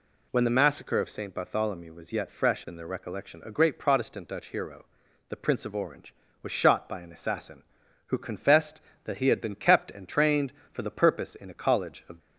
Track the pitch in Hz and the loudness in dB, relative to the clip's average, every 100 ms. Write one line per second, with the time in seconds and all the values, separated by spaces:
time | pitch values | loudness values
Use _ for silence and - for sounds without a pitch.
0 | _ _ _ 123 120 120 143 - - 113 | _ _ _ 0 2 4 2 0 -2 -2
1 | 92 - 101 92 90 110 110 87 85 82 | -2 -6 -8 -6 -4 -2 -2 -4 -10 -14
2 | 82 107 98 - 127 107 - 85 82 92 | -4 -4 -4 0 0 0 -8 -10 -8 -8
3 | - 95 - 82 110 110 160 - - 135 | -6 -8 -10 -14 -8 2 2 2 0 2
4 | 113 104 85 92 - 107 85 71 - _ | 0 -10 -8 -10 -6 -6 -6 -10 -20 _
5 | _ _ _ - - 131 110 104 90 69 | _ _ _ -4 0 0 -2 -4 -6 -8
6 | - _ _ _ - - 160 113 - 92 | -20 _ _ _ -8 4 4 4 -2 -10
7 | 87 82 - 98 - 71 _ _ _ _ | -10 -6 -4 -4 -8 -18 _ _ _ _
8 | _ 123 - 107 - 156 - - _ _ | _ -6 -4 -2 6 6 4 -14 _ _
9 | - 98 131 117 107 101 - 180 - 98 | -10 0 2 2 0 0 6 4 4 -14
10 | 92 - 151 147 139 - _ - 104 - | -4 2 4 2 0 -8 _ -6 -6 4
11 | 165 - 95 - 95 87 - 117 87 78 | 4 4 -8 -8 -14 -2 2 2 0 -10
12 | - 85 _ | -18 -20 _